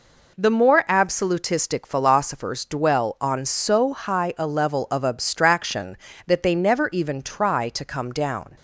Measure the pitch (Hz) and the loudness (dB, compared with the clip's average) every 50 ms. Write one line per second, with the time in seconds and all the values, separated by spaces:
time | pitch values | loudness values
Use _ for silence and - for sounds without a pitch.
0 | _ _ _ _ _ _ _ - 185 220 226 226 240 254 285 330 - - 185 190 | _ _ _ _ _ _ _ 0 0 2 4 6 6 6 6 4 4 2 2 2
1 | 196 180 - - 202 185 180 170 - - 175 156 - - 156 127 - _ - 135 | 2 2 0 -4 0 0 -2 -2 -2 -2 -2 -2 -2 -2 -4 -6 -6 _ -4 2
2 | 135 135 131 139 143 - - - - 98 120 - - _ 156 143 156 156 143 127 | 4 4 4 4 2 -2 -10 -8 -8 -8 -8 -8 -8 _ -4 0 2 4 4 4
3 | 117 110 - _ - 139 135 131 135 131 - - - - 208 220 247 269 277 - | 2 0 -4 _ -2 -2 -2 -2 -2 -4 -4 -2 0 2 2 2 2 0 -2 -6
4 | - - 190 185 175 175 - - 160 151 147 151 151 151 147 139 - - 135 139 | -6 -4 -2 -2 -2 -2 -4 -4 -4 -2 0 0 0 0 0 -2 -2 -2 -4 -2
5 | 135 131 120 117 - - - - 165 165 170 170 - - - 117 92 92 92 - | -2 -2 -2 -2 -6 -6 -2 2 4 4 4 2 -2 -6 -6 -6 -8 -8 -14 -18
6 | - - - - - - 180 175 - 180 170 170 180 202 240 262 302 - - 180 | -20 -20 -20 -20 0 0 0 2 2 0 0 2 2 2 2 2 0 -2 -2 -2
7 | 160 147 139 135 135 - - - 208 202 170 131 117 120 _ - 139 - - 135 | -2 -2 -4 -6 -8 -12 -4 -2 0 0 0 0 -2 -4 _ -8 -12 -8 -8 -8
8 | 120 123 123 147 151 139 127 104 80 - - _ | -8 -6 -4 -4 -4 -2 -4 -6 -10 -14 -20 _